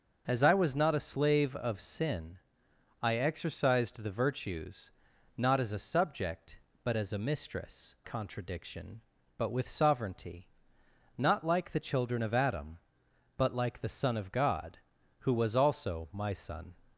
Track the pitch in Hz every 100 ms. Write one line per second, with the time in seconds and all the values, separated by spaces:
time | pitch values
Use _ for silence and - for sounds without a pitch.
0 | _ _ - 123 147 196 165 135 156 151
1 | - 135 147 147 143 131 120 101 - -
2 | 160 95 80 95 _ _ _ _ _ _
3 | 117 117 143 151 165 - 135 127 120 -
4 | 104 98 135 - 104 85 85 - - _
5 | _ _ _ - 123 135 113 101 - 165
6 | 175 - 87 85 - - _ _ 123 110
7 | 101 101 117 151 - 90 - - - -
8 | - 117 104 - 90 87 - - 85 110
9 | _ _ _ - 110 120 - - 151 135
10 | 104 - 90 87 - _ _ _ _ _
11 | _ - 139 202 160 180 - 151 - 135
12 | 120 120 110 120 135 87 76 82 _ _
13 | _ _ _ - 131 123 123 - 110 -
14 | 135 113 92 120 139 82 80 - _ _
15 | _ _ - 117 113 120 143 135 - 82
16 | 82 98 104 98 - 80 82 - -